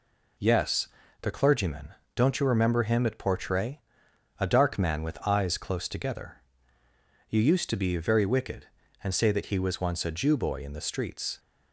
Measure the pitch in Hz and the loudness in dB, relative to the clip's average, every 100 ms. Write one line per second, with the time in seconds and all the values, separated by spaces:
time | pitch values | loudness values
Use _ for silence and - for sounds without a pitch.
0 | _ _ _ _ 104 113 - - - _ | _ _ _ _ 2 2 2 -4 -6 _
1 | _ _ - - 139 139 87 67 73 - | _ _ -6 2 4 4 0 -4 -12 -18
2 | _ - 131 - 135 117 117 120 110 117 | _ 2 2 2 2 4 4 2 2 2
3 | 120 - 101 92 - 92 113 147 _ _ | 0 -2 -2 -2 0 -2 -2 -8 _ _
4 | _ _ _ _ 95 120 139 - 87 78 | _ _ _ _ 2 4 4 2 0 0
5 | 80 - 104 101 92 - - 90 - - | -4 -4 0 0 0 -4 -4 -6 -4 -6
6 | 131 - - - _ _ _ _ _ _ | -6 -8 -12 -18 _ _ _ _ _ _
7 | _ _ _ 110 117 180 - 101 92 87 | _ _ _ 2 4 2 0 -2 0 0
8 | 80 110 98 127 - - - _ _ _ | 2 2 2 0 -2 -12 -14 _ _ _
9 | 98 - 113 101 - 95 92 - 87 87 | -4 2 2 2 0 0 0 0 -2 -2
10 | 85 80 139 143 85 67 69 73 - - | -4 -2 0 0 0 -4 -6 -8 -6 -6
11 | 113 - - - _ _ _ | -6 -6 -10 -10 _ _ _